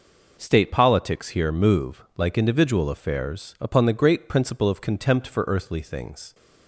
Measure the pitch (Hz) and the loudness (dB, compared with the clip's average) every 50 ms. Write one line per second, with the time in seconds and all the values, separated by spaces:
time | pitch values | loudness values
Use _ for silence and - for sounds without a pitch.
0 | _ _ _ _ _ _ _ _ - - - 110 92 - - - 123 131 117 87 | _ _ _ _ _ _ _ _ -2 2 4 4 4 2 2 4 4 6 4 2
1 | - - 87 - - - - 92 80 78 76 82 98 107 101 82 65 64 67 - | 0 -2 -6 -6 -8 -6 -4 -2 -2 0 0 2 4 4 4 2 0 -4 -12 -16
2 | - _ _ - 85 90 - 117 110 113 117 147 165 135 123 92 78 71 69 - | -20 _ _ -4 -4 -2 0 0 0 0 2 2 0 2 2 -2 0 -2 -4 -6
3 | - 82 71 67 65 71 80 101 - - _ _ - - - 131 120 117 113 113 | -6 -4 -4 -4 -4 -6 -8 -10 -14 -20 _ _ -12 0 2 2 2 2 2 2
4 | 143 151 170 - - _ - 139 127 - 120 - 110 101 95 - - - 107 101 | 2 2 2 0 -4 _ -2 -2 -2 -2 -4 -2 0 -2 0 -2 -4 -6 -6 -2
5 | - 135 127 127 123 - - 113 - - 98 92 - - 85 80 78 - - 67 | 0 0 0 0 -2 -4 -6 -4 -2 -2 -2 -4 -4 -4 -8 -8 -8 -8 -10 -10
6 | 60 50 - - - - _ _ _ _ _ _ _ | -10 -10 -14 -16 -20 -20 _ _ _ _ _ _ _